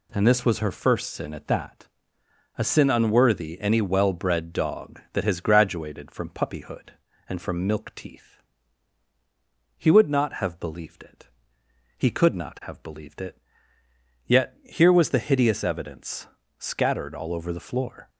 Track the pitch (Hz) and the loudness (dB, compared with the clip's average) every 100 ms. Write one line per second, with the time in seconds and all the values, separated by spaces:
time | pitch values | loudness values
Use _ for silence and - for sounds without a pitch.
0 | _ 101 107 123 123 107 107 - 127 117 | _ 2 2 4 2 0 -2 0 0 0
1 | - - 78 76 - 107 69 _ - _ | -2 -10 -10 -10 -4 -4 -4 _ -20 _
2 | _ _ _ _ _ - 117 - 139 117 | _ _ _ _ _ -6 -2 2 2 2
3 | 113 113 127 92 78 82 101 113 98 95 | 2 4 4 2 -6 -4 0 0 2 2
4 | 101 85 92 85 82 85 78 71 73 - | 2 0 -2 -2 -2 -4 -4 -6 -12 -18
5 | _ - 98 90 - 104 101 90 78 76 | _ -4 -2 -2 4 4 4 -2 -8 -10
6 | 71 - 85 - - 78 - - - _ | -14 -10 -10 -6 -6 -6 -12 -16 -16 _
7 | _ _ _ 90 - 87 95 107 - - | _ _ _ -8 -6 -4 -2 -4 -6 -16
8 | - - _ _ _ _ _ _ _ _ | -18 -18 _ _ _ _ _ _ _ _
9 | _ _ _ _ _ _ _ _ 160 196 | _ _ _ _ _ _ _ _ 6 6
10 | 170 143 147 - 95 82 85 80 80 _ | 6 0 -2 -4 -4 -4 -8 -8 -12 _
11 | - _ - _ _ _ _ _ _ _ | -20 _ -20 _ _ _ _ _ _ _
12 | 127 - 170 98 71 - - 76 82 78 | -2 2 2 2 -8 -10 -14 -12 -12 -12
13 | 76 - 92 _ _ _ _ _ _ _ | -14 -10 -12 _ _ _ _ _ _ _
14 | _ _ _ 123 127 _ - - 175 175 | _ _ _ 2 2 _ -18 4 6 6
15 | 156 127 - 131 117 104 92 82 73 69 | 4 0 0 2 2 2 -2 -4 -8 -12
16 | - - - _ _ _ - - 127 113 | -14 -14 -16 _ _ _ -12 -2 -2 -2
17 | 71 76 82 85 82 85 - 120 131 - | -6 -8 -6 -4 -4 -8 -4 -4 -4 -10
18 | - | -20